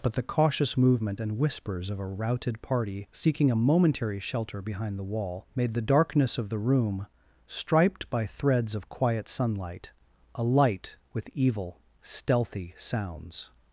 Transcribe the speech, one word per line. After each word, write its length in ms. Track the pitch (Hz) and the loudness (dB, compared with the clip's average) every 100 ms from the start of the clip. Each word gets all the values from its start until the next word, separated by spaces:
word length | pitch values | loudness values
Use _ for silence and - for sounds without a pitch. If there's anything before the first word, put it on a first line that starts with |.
But 120 | 123 | -2
the 100 | 127 | -2
cautious 520 | - - 156 - 143 131 | -2 2 2 2 0 4
movement 440 | 127 123 107 101 | 4 4 0 -4
and 200 | 107 107 | -4 0
whispers 520 | 147 - - 90 95 | -2 -2 -6 -4 -4
of 80 | 98 | -4
a 80 | 95 | -4
routed 540 | 95 110 123 - 110 | -4 -2 -2 -2 -6
party 460 | - 127 107 98 101 | -2 -2 0 -6 -10
seeking 400 | - 165 143 143 | 0 0 4 2
a 60 | 113 | 4
momentary 640 | 120 170 175 135 110 98 | 4 6 4 4 -2 -4
shelter 400 | - 120 113 101 | -4 -4 -4 -6
behind 380 | 98 95 107 98 | -6 -4 -4 -6
the 60 | |
wall 420 | 95 107 95 90 _ | -4 -4 -4 -6 _
made 200 | 127 120 | -2 0
the 60 | 113 | -2
darkness 580 | 110 139 160 147 131 - | 2 4 4 2 2 0
of 100 | 104 | -4
the 100 | 107 | -2
room, 480 | 113 135 110 98 101 _ _ _ _ | 2 2 2 -2 -6 _ _ _ _
striped 640 | - - 160 175 - - | -10 2 4 4 0 -6
by 180 | 117 107 | -4 -4
threads 480 | - 139 127 113 | 0 2 2 0
of 140 | 107 - | -6 -8
quiet 380 | - 127 113 - | -2 0 0 -4
sunlight, 640 | - 120 101 87 90 - _ _ _ _ | -2 0 -2 -6 -10 -14 _ _ _ _
alight 600 | - 117 135 135 95 - - _ | -4 2 4 4 2 -8 -18 _
with 180 | 113 - | -10 -8
evil, 440 | 156 131 107 90 - _ _ | 0 0 0 -6 -10 _ _
stealthy 760 | - - - 123 113 101 87 - | -8 -6 0 0 0 -6 -10 -8
sounds. 760 | - 117 95 80 82 - - _ _ | -4 -4 -6 -10 -12 -14 -16 _ _